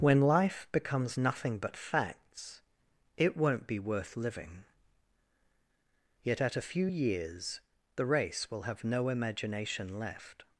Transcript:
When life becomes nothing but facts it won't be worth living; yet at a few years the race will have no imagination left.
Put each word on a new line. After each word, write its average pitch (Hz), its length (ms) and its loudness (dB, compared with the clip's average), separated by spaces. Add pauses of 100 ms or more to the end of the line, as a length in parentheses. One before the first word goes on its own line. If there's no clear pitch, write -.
When 139 180 8
life 165 520 4
becomes 131 480 0
nothing 127 420 0
but 104 180 -6
facts - 840 -4 (540)
it 165 200 2
won't 147 300 2
be 104 140 -2
worth 101 360 -4
living; 92 460 -6 (1600)
yet 120 180 0
at 127 140 0
a 120 60 0
few 185 260 -2
years 98 800 -2 (340)
the 135 80 0
race 127 460 0
will 104 140 -6
have 110 200 -6
no 123 240 0
imagination 107 920 -4
left. - 460 -10 (160)